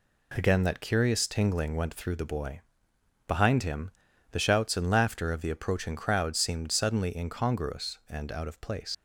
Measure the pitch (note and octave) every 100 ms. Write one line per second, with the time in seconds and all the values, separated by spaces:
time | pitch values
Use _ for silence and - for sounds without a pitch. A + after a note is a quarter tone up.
0 | _ _ _ - F#2 F#2+ F#2 - - A2+
1 | A#2+ A2 - - G#2 F2 D#2 D#2+ E2 -
2 | - E2+ D#2+ D2+ C#2+ C2+ _ _ _ _
3 | _ _ - E2+ G#2 C3 F2 D2 E2+ _
4 | _ _ _ F2 - G#2 A2 F#2+ F2 G#2+
5 | A2+ - E2 D#2+ E2 D#2 - F#2 - D#2
6 | - G2+ E2 D#2+ - E2+ D#2+ - A2 A2
7 | F2+ - E2+ - A#2+ B2 D2 B1+ - -
8 | _ D2+ D2 - D#2+ - - G2 - -